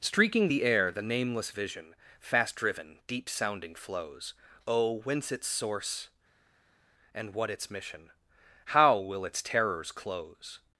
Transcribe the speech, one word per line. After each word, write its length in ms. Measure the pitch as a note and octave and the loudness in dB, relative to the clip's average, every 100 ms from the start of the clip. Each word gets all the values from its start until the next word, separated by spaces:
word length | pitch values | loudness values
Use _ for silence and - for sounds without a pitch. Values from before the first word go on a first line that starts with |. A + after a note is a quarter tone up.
Streaking 460 | - - A3 A3+ G3 | 0 4 4 6 4
the 160 | C#3 | 4
air, 300 | B2 A2 F#2 | 4 4 4
the 100 | F#2 | 0
nameless 480 | G#2+ A#2+ B2 A#2 - | -2 -2 0 -2 -4
vision, 460 | - G2+ F#2 D#2+ - - - | -6 -6 -8 -16 -20 -20 -20
Fast 340 | - A#2+ A2+ | 0 2 2
driven, 440 | - A2 F2+ D#2 D2+ - | 0 -2 -2 -12 -18 -8
deep 240 | B2 - | -8 -6
sounding, 440 | - G#2+ G2+ E2+ | -4 -2 -4 -10
flows; 600 | E2 - F#2 D#2+ C2+ - - - - - | -14 -8 -8 -8 -12 -16 -16 -20 -12 0
Oh! 320 | A#2 A2+ A2+ | 2 2 -2
whence 320 | C3 C#3+ - | -2 -2 -2
its 160 | B2+ - | -6 -4
source, 640 | - A2 G#2 - - - _ _ _ _ _ _ _ _ _ _ | -4 -2 -4 -4 -8 -10 _ _ _ _ _ _ _ _ _ _
and 220 | - G#2+ G2+ | -12 -8 -4
what 160 | A2 | -2
its 180 | G2+ - | -4 -8
mission? 400 | G2+ - D#2 D#2+ _ _ _ - _ - | -8 -10 -14 -20 _ _ _ -20 _ 2
How 320 | D3 D3+ G#2+ | 8 8 8
will 260 | F#2+ G2 | 0 -4
its 200 | F#2 - | -4 -6
terrors 480 | - A#2 A2 E2+ D#2+ | 0 2 2 0 -6
close? 680 | - - F#2 D#2+ - - - _ | -10 -6 -6 -8 -14 -16 -16 _